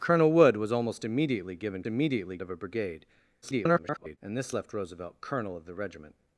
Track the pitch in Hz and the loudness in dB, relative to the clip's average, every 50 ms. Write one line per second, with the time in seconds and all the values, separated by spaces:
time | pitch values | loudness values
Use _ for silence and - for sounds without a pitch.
0 | - - 170 165 160 156 160 170 160 131 107 104 107 104 120 120 117 113 107 - | 2 4 4 6 6 6 8 10 10 10 8 4 0 0 0 0 0 -2 -4 -4
1 | - 113 110 135 160 143 127 101 87 92 90 85 107 104 95 92 87 117 110 123 | -6 -2 0 0 0 0 0 -2 -2 -6 -8 -6 -6 -6 -6 -4 -6 -4 0 0
2 | 156 160 131 110 92 92 92 87 95 90 92 82 - 90 - 113 104 90 82 78 | 2 2 2 0 -2 -4 -8 -8 -8 -8 -8 -8 -8 -6 -4 -4 -4 -4 -8 -12
3 | - _ _ _ _ _ _ _ - - 135 120 98 165 175 165 82 - 147 - | -16 _ _ _ _ _ _ _ -10 -4 -4 0 2 2 2 2 2 -4 -8 -8
4 | - 78 78 _ - 101 107 127 127 - - 107 95 - - 104 98 87 90 85 | -10 -16 -16 _ -10 -8 -6 -6 -6 -4 -6 -6 -6 -6 -6 -6 -6 -6 -8 -12
5 | 90 85 - _ - - 143 131 110 98 90 85 78 87 87 90 104 95 - 80 | -12 -12 -12 _ -8 -6 -4 -4 -4 -6 -10 -10 -12 -12 -10 -8 -8 -8 -10 -16
6 | 76 76 _ _ _ _ _ | -20 -20 _ _ _ _ _